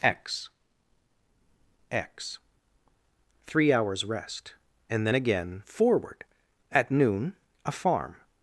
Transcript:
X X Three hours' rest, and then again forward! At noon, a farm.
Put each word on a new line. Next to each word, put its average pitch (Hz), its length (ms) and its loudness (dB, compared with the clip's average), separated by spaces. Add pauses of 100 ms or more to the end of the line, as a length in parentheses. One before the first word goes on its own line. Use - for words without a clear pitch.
X - 480 -2 (1400)
X - 480 -8 (1040)
Three 151 260 4
hours' 104 320 0
rest, - 520 -10 (340)
and 110 160 0
then 110 100 2
again 98 520 -2
forward! - 580 0 (480)
At 127 180 2
noon, 135 460 2 (300)
a 160 80 -4
farm. 101 420 -2 (280)